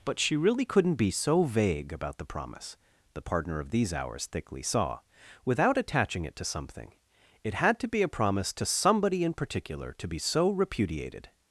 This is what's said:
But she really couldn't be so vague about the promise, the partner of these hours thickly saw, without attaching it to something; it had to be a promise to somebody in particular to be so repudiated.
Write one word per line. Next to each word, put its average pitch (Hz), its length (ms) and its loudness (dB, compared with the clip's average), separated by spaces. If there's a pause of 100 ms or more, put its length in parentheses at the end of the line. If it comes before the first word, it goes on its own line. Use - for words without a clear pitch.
But 135 140 -4
she - 160 0
really 226 300 2
couldn't 180 300 4
be 107 160 2
so 165 320 2
vague 101 480 2
about 73 260 -6
the 76 80 -8
promise, - 520 -10 (360)
the - 80 -10
partner 80 380 -2
of 71 120 -8
these 113 220 2
hours 65 320 -6
thickly - 360 -8
saw, 71 380 -2 (440)
without 160 340 2
attaching 95 480 -2
it - 120 -10
to 87 80 -8
something; - 480 -10 (500)
it 107 120 -4
had 220 240 2
to 247 80 -4
be 226 140 0
a 185 60 2
promise 98 460 0
to - 120 -4
somebody 190 580 4
in 165 100 2
particular 71 600 -6
to - 140 -10
be 82 120 -4
so 170 300 2
repudiated. 85 800 -2 (220)